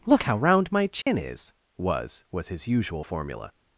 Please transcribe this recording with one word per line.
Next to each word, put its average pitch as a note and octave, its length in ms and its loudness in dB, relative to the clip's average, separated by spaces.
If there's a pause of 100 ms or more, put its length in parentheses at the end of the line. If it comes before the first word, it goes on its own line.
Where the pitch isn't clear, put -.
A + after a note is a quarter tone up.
"Look B3+ 160 6
how A#2+ 120 2
round F3 360 4
my G3+ 160 2
chin - 320 0
is!" B1+ 340 -6 (240)
was D2+ 540 -2
was F2 160 -4
his F2 200 -6
usual G#2+ 360 0
formula. C#2+ 500 -6 (260)